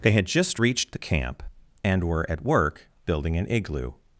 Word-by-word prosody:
They 110 - +6
had 105 -2 +5
just 175 - +2
reached 120 +1 +2
the - - -8
camp 65 -3 -3 0.4
and 95 -2 +2
were 85 -1 0
at 80 -1 -4
work - - +2 0.2
building 80 +3 -1
an 95 +4 -2
igloo. 75 - -2
90 Hz, 185 wpm, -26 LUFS, 80-110 Hz, 0.4 s, They